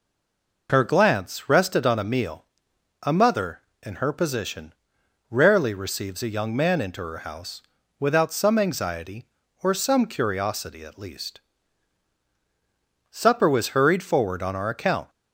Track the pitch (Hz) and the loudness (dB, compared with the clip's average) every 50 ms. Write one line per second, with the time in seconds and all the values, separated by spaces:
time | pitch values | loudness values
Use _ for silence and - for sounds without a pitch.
0 | _ _ _ _ _ _ _ _ _ _ _ _ _ - 135 135 123 - 147 175 | _ _ _ _ _ _ _ _ _ _ _ _ _ 2 2 2 2 4 4 4
1 | 214 202 135 101 92 - - - - - 139 170 185 185 - 170 123 127 117 110 | 4 4 4 0 -4 -8 -14 -14 0 4 4 4 4 2 -2 0 2 2 0 0
2 | 98 104 123 131 110 85 78 - _ _ _ _ _ _ _ _ _ _ _ _ | -2 -2 -2 -2 -2 -2 -6 -12 _ _ _ _ _ _ _ _ _ _ _ _
3 | - 143 151 185 226 247 196 131 95 85 82 _ _ _ _ _ - 110 98 - | -4 -2 2 4 4 4 2 0 -6 -6 -10 _ _ _ _ _ -14 -12 -6 -4
4 | 127 143 147 - 175 151 131 113 92 - - - 78 78 _ _ _ _ _ _ | -4 -4 -2 -2 -4 -2 -2 -4 -6 -6 -10 -12 -14 -18 _ _ _ _ _ _
5 | _ _ _ _ _ _ 113 123 151 190 214 196 147 113 101 95 98 95 - - | _ _ _ _ _ _ 2 6 6 6 6 4 2 0 -4 -4 -6 -8 -6 -6
6 | 104 98 92 - 123 117 104 107 107 110 110 127 151 175 185 156 110 92 85 - | -8 -8 -6 -6 -8 -6 -4 -4 -4 -4 -2 0 0 0 0 -2 -2 -6 -6 -8
7 | 90 82 82 82 - 82 76 80 90 - - - _ _ _ _ _ _ _ _ | -10 -10 -10 -10 -12 -12 -12 -12 -12 -14 -16 -16 _ _ _ _ _ _ _ _
8 | 139 143 143 160 160 156 - - - 208 220 220 202 185 - - 101 87 85 85 | -2 2 2 2 2 0 -2 0 2 2 2 2 0 0 -2 -2 -4 -4 -4 -6
9 | 82 90 98 113 - _ _ _ _ _ _ _ - 185 190 190 - - 269 262 | -10 -12 -14 -14 -16 _ _ _ _ _ _ _ -2 -2 -2 -2 0 2 2 2
10 | 233 - - - 123 107 95 95 98 107 101 - - 82 76 80 78 78 - 98 | 2 0 -2 -2 -2 0 0 0 -2 -2 -4 -6 -10 -10 -14 -14 -18 -18 -16 -14
11 | 104 92 69 - - - _ - _ _ _ _ _ _ _ _ _ _ _ _ | -14 -14 -12 -12 -12 -12 _ -16 _ _ _ _ _ _ _ _ _ _ _ _
12 | _ _ _ _ _ _ _ _ _ _ _ _ _ _ _ _ _ _ _ _ | _ _ _ _ _ _ _ _ _ _ _ _ _ _ _ _ _ _ _ _
13 | _ _ _ - - 220 233 233 214 165 139 117 104 - - 135 135 151 185 190 | _ _ _ 2 4 4 4 6 4 4 4 2 0 0 2 4 4 4 4 2
14 | - - 175 143 113 92 92 87 95 92 95 95 98 110 120 - - 196 156 95 | 0 0 0 0 2 0 -2 -4 -4 -4 -4 -4 -4 -4 -6 -2 -2 -2 -2 -2
15 | 69 _ _ _ _ _ | -4 _ _ _ _ _